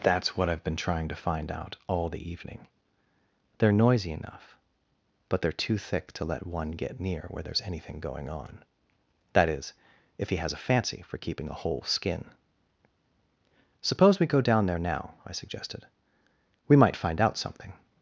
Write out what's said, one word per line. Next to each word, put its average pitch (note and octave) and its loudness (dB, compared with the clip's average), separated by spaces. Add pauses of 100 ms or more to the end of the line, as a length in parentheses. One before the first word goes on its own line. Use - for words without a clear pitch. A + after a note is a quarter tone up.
"That's F#2 2
what F#2 2
I've E2 -2
been E2 -2
trying D#2+ -2
to - -6
find D#2+ -4
out D#2+ -8 (100)
all E2+ -2
the E2+ -8
evening. - -14 (920)
They're G#2+ 6
noisy G#2+ 4
enough, - -14 (720)
but - 0
they're E2 2
too - -2
thick - -4
to E2 -6
let E2 -4
one D#2+ -4
get E2 -8
near F2+ -4
where - -8
there's E2 -6
anything D#2 -10
going C#2 -8
on - -10 (720)
that E2+ 6
is, C#2+ -6 (440)
if G2+ -4
he F#2 0
has D#2+ -4
a - -14
fancy B2 2
for - -10
keeping D#2 -6
a C#2+ -8
whole D2+ -2
skin." - -4 (1500)
"Suppose G3 6
we E3 4
go C#3 4
down A2 4
there F2 0
now," E2+ -4 (100)
I - -12
suggested. - -12 (800)
"We C#3+ 10
might A#2 8
find E2 -2
out A2+ 2
something." - -10 (280)